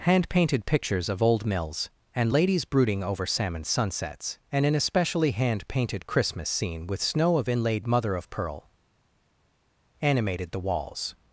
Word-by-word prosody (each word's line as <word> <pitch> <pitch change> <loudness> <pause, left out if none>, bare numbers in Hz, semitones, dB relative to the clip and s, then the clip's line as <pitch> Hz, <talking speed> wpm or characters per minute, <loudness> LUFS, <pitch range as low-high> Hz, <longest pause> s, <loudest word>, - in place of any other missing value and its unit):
Hand 180 0 +4
painted 155 - +2
pictures 100 - 0
of 100 -2 -3
old 115 -1 +4
mills 85 -8 -2 0.2
and 120 -1 +1
ladies 175 +3 +4
brooding 120 -8 +2
over 95 0 -3
salmon 90 -8 -1
sunsets, 95 -3 -2
and 140 0 +2
an 145 - +4
especially 160 0 +2
hand 120 -5 -1
painted 115 -9 -3
Christmas - - 0
scene 80 -1 -2
with 95 +1 -5
snow 165 +1 +3
of 125 - -2
inlaid 115 -2 0
mother 120 -5 +2
of 90 -2 -7
pearl, - - -7 1.3
animated 100 - +1
the 95 - -5
walls. 90 -7 -4
115 Hz, 155 wpm, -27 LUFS, 95-145 Hz, 1.3 s, Hand